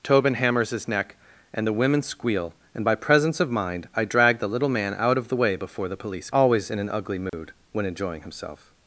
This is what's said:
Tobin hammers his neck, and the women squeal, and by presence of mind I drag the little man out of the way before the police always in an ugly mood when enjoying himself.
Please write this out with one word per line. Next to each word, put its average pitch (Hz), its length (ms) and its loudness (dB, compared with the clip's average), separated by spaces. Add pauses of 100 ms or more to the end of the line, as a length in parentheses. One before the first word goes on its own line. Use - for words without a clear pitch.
Tobin 139 300 4
hammers 120 380 0
his 113 160 -6
neck, 104 280 -4 (380)
and 110 140 -2
the 110 80 0
women 135 280 2
squeal, 95 540 -4 (180)
and 107 120 -4
by 110 100 4
presence 151 440 2
of 143 120 0
mind 90 440 -4
I 110 100 0
drag 120 340 4
the 101 100 -2
little 127 200 0
man 101 280 -2
out 123 200 2
of 113 100 -4
the 131 80 -2
way 110 200 2
before 95 340 -6
the 95 80 -6
police 95 360 -8
always 123 380 4
in 110 80 -2
an 101 120 -4
ugly 101 280 -4
mood 85 340 -6 (200)
when 107 120 -2
enjoying 87 380 -6
himself. - 500 -14 (140)